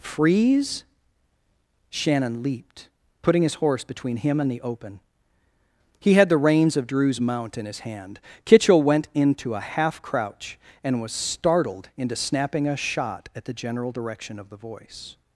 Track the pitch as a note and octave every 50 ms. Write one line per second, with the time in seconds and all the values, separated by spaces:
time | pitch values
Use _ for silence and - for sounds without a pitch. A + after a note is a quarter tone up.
0 | - - - - D3+ D#3+ F3+ G#3 A3+ B3+ C4+ C#4 C#4 - - - - _ _ _
1 | _ _ _ _ _ _ _ _ _ _ _ _ _ _ _ _ _ _ - -
2 | - E3 D3 C#3 C3 A#2+ A#2 A#2 A#2+ C#3 C3 A2+ - _ _ - - _ _ _
3 | _ _ _ _ - F3 E3 F3 E3+ D3+ - - D#3+ D3+ C3+ B2 - - B2+ -
4 | - C3 A#2+ A2+ G#2 D3 C#3+ D3+ C#3+ C3+ B2 A#2+ - A#2+ A#2+ - - G2+ G2 F#2+
5 | _ _ _ _ _ _ _ _ _ _ _ _ _ _ _ _ _ _ _ _
6 | - G3+ F#3+ G3 G3+ F3 E3+ D3 C#3 D3+ D#3 D#3 D#3+ D#3+ - D3 B2 A#2 C3+ C#3
7 | C#3 C#3 B2+ A#2 B2 A#2+ A#2+ A#2+ A#2 G#2+ - A#2+ G#2 G#2 G#2 - - A#2 A2 G2+
8 | F#2+ F#2+ G#2 - _ - - - _ - A3+ A3 - - F#3 D#3+ C#3+ C#3+ D3 D3+
9 | D3+ _ _ D3 C#3+ C#3+ C#3 - - B2+ A2 G2+ G2 - - D#3+ D#3 D#3+ - -
10 | - - - B2+ A2 G2+ - _ - - - _ _ - _ _ - C3+ B2+ A#2+
11 | A2+ A2+ - - - - - - - E3+ E3 F3+ D3+ A2+ F#2+ F#2+ - - _ -
12 | B2+ A#2+ A#2 - - - D3+ C3+ C#3 C#3 - D#3 D3 D3 C#3+ C3+ - - - D#3
13 | C3 A2 F#2 - _ - _ A2+ - - A#2+ - - A#2 A#2 B2 A#2+ B2+ A#2+ B2
14 | A#2 A2+ A2 - - - A2 G#2 G2 G2+ G#2+ G2+ A2+ A2+ A2 - - _ - -
15 | - - - _ _ _ _